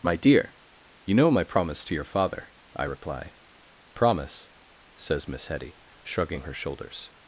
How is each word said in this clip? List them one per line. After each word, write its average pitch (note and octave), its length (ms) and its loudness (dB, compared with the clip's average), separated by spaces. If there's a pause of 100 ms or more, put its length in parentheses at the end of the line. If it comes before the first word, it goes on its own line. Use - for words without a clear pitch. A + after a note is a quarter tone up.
"My F2 140 2
dear, C3+ 400 6 (500)
you G2 80 0
know C#3+ 180 6
my G2 120 4
promise D#2+ 420 0
to - 100 -2
your D2 80 -4
father?" - 500 -2 (220)
I C#2 100 -2
reply. C#2+ 500 -8 (640)
"Promise!" F#2+ 540 0 (460)
says - 340 -2
Miss C2 180 -8
Hetty, C2+ 280 -8 (280)
shrugging D#2 400 -4
her D2+ 100 -10
shoulders. - 580 -10 (160)